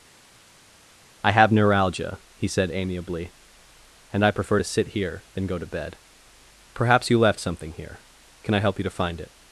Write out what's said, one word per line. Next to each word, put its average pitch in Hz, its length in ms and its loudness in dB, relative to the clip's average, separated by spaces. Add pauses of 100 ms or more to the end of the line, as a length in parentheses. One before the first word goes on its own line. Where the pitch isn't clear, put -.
(1200)
"I 101 100 4
have 110 200 6
neuralgia," 98 680 2 (160)
he 98 120 -4
said 92 220 0
amiably, 90 640 -6 (800)
"and 101 120 2
I 104 60 4
prefer 104 300 -2
to 98 60 0
sit - 260 -4
here 95 340 -6 (100)
than 95 120 -6
go 90 120 -6
to 82 80 -10
bed. 85 320 -10 (760)
Perhaps 123 360 2
you 117 80 4
left 107 220 4
something 82 340 -8
here? - 300 -16 (400)
Can 107 100 0
I 101 60 2
help 101 180 0
you 98 60 -6
to 92 60 -4
find 85 300 -6
it?" - 120 -14 (200)